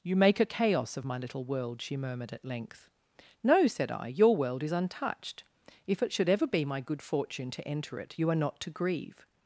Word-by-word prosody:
"You 185 Hz, +1 st, -1 dB
make 195 Hz, +2 st, +7 dB
a 225 Hz, -, +7 dB
chaos 215 Hz, -7 st, +1 dB
of 135 Hz, -, -7 dB
my 125 Hz, -1 st, -4 dB
little 130 Hz, +1 st, -7 dB
world," 125 Hz, -3 st, -4 dB
she 140 Hz, -, -5 dB
murmured 125 Hz, -4 st, -6 dB
at 115 Hz, -, -12 dB
length. 120 Hz, -3 st, -9 dB, 0.5 s
"No," 315 Hz, +6 st, +8 dB
said 140 Hz, -, -2 dB
I, -, -, -6 dB
"your 215 Hz, -, +7 dB
world 130 Hz, -2 st, -2 dB
is 150 Hz, +3 st, -2 dB
untouched. 180 Hz, +1 st, -4 dB, 0.4 s
If 195 Hz, -1 st, 0 dB
it 245 Hz, -, 0 dB
should 195 Hz, -3 st, +2 dB
ever 205 Hz, -, +4 dB
be 170 Hz, -, +1 dB
my 135 Hz, -1 st, -4 dB
good 140 Hz, +2 st, -6 dB
fortune 140 Hz, -4 st, -4 dB
to -, -, -9 dB
enter 150 Hz, +1 st, -5 dB
it, -, -, -11 dB
you 165 Hz, 0 st, +1 dB
are 165 Hz, -, +3 dB
not 150 Hz, -3 st, -1 dB
to 175 Hz, -, -6 dB
grieve. 175 Hz, -1 st, -4 dB
150 Hz, 220 wpm, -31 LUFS, 130-185 Hz, 0.5 s, No